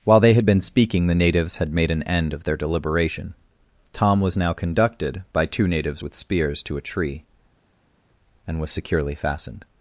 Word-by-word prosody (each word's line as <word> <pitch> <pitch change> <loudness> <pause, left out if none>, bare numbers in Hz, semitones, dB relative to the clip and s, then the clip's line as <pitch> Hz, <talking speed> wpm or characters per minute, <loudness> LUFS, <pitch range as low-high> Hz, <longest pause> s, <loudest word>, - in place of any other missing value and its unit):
While 110 +1 +7
they 115 0 +7
had 115 -2 +3
been 100 -2 +5
speaking 95 -1 +4
the 85 - +2
natives 85 0 +3
had 80 -5 -4
made 80 -1 +1
an 80 -2 -1
end 85 -2 -1
of 85 - -10
their 75 - -2
deliberation. 80 +1 -3 0.6
Tom 100 -1 +2
was 95 -1 0
now 85 -3 0
conducted, 100 +2 -2
by 80 0 +1
two 100 +4 -1
natives 75 -4 -3
with - - -10
spears, 75 -4 0
to 75 - -7
a 70 - -6
tree; 70 +3 -6 1.2
and 80 0 -6
was 80 - -1
securely 70 -3 -1
fastened. 75 +1 -7
85 Hz, 185 wpm, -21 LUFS, 80-95 Hz, 1.2 s, While